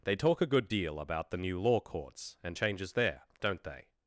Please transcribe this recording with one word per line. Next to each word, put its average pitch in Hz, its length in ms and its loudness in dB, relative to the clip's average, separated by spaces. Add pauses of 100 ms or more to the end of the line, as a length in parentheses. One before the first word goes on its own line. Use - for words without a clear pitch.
They 98 120 2
talk 160 260 4
a 170 60 4
good 127 220 2
deal 80 320 0
about 80 300 -4
the 90 80 -4
new 90 220 -2
law 113 200 4
courts, - 600 -10
and 87 140 -6
changes 98 400 -2
there, 101 300 0 (160)
don't 98 240 -2
they?" 65 240 -12 (200)